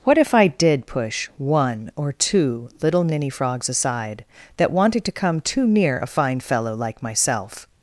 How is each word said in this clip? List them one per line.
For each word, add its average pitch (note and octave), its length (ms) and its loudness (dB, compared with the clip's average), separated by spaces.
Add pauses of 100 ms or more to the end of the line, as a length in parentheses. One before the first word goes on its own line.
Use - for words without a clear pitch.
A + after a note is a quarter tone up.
What D4 140 6
if D4+ 160 4
I G#3+ 140 6
did D3+ 400 2
push - 500 -6
one C3+ 580 -2
or C#3+ 180 -4
two B2 580 0 (120)
little E3 220 2
ninny D3+ 260 -2
frogs B2+ 400 -4
aside A#2+ 540 -4 (320)
that - 160 2
wanted G3+ 320 2
to - 80 -2
come E3 300 -2
too - 260 -2
near F#3+ 320 2
a B2 80 -4
fine C3 320 0
fellow A2+ 340 -2
like A2+ 300 -6
myself A2 680 -4 (140)